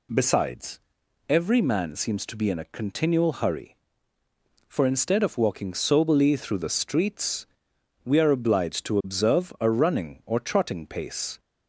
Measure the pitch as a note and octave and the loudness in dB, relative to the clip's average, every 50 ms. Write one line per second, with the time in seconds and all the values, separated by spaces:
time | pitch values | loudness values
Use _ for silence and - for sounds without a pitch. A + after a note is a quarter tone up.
0 | _ _ A#2 A#2+ B2 - - A2+ D#2+ C2 B1 - - - - _ _ _ _ _ | _ _ 0 0 2 4 2 2 2 -2 -6 -10 -14 -16 -16 _ _ _ _ _
1 | _ _ _ _ _ - D3 E3+ E3+ F#3 A#3 B3+ F#3+ C3+ A2 F#2+ F2 D#2+ D2 - | _ _ _ _ _ 0 0 2 2 2 2 2 4 2 2 0 -2 -4 -6 -6
2 | - - G#2+ G2 - - - G#2+ G#2+ G2+ F2+ D#2+ D#2+ _ - - A2+ G2 - - | -4 -4 -4 -4 -6 -10 -6 -2 -2 -2 -2 -2 -6 _ -8 -6 -6 -6 -4 -2
3 | D#3+ E3 E3+ E3 E3+ E3 C#3 - A#2+ F#2+ E2 C#2 A#1 - _ _ _ _ _ _ | -2 0 2 2 2 0 0 0 -2 -2 -2 -4 -8 -14 _ _ _ _ _ _
4 | _ _ _ _ _ _ _ _ _ _ _ _ _ _ - - C#3 C3 C3 C3 | _ _ _ _ _ _ _ _ _ _ _ _ _ _ 0 0 2 2 2 0
5 | - - - A3 G#3 - - - A2+ G#2+ - - G2+ F#2+ F2 - - - D3 D3 | 0 0 0 2 0 -2 0 0 0 0 0 -2 -8 -6 -6 -4 0 2 4 4
6 | D#3+ D#3 D3+ C#3+ C#3 C#3+ D3 C3 - - G#2+ F#2 E2+ D2+ - - - - - D#3 | 4 4 4 4 4 4 2 0 -2 -4 -4 -2 -2 -4 -4 -6 -6 -2 0 0
7 | F#3+ G#3 - - - - - - - _ _ _ _ _ _ _ _ _ _ _ | 0 -2 -4 -6 -6 -6 -6 -8 -10 _ _ _ _ _ _ _ _ _ _ _
8 | _ B2 C#3 D#3 D#3+ D3+ C#3+ B2+ A#2 A#2 G#2 F#2+ F2 E2 - - _ - G#2+ G2+ | _ 2 2 4 4 4 2 2 2 2 2 2 2 -2 -4 -8 _ 0 0 0
9 | G2 F#2+ F#2 F#2+ G#2 A2 C3 F3 F#3 - - _ A#2 A2+ A2+ A#2 D3 F3+ F3 A2+ | 0 -2 -2 0 2 4 2 2 0 -4 -6 _ 0 2 2 2 2 2 2 -2
10 | E2 D2+ C#2+ - _ - A2+ A#2 _ - - G2 F#2 - G2+ E2+ D#2 _ - F2 | -4 -6 -10 -16 _ -4 -4 -4 _ 0 0 0 0 0 -6 -8 -8 _ -8 -8
11 | D#2 C#2+ - - - - - - _ _ _ _ _ | -8 -8 -8 -10 -10 -10 -12 -16 _ _ _ _ _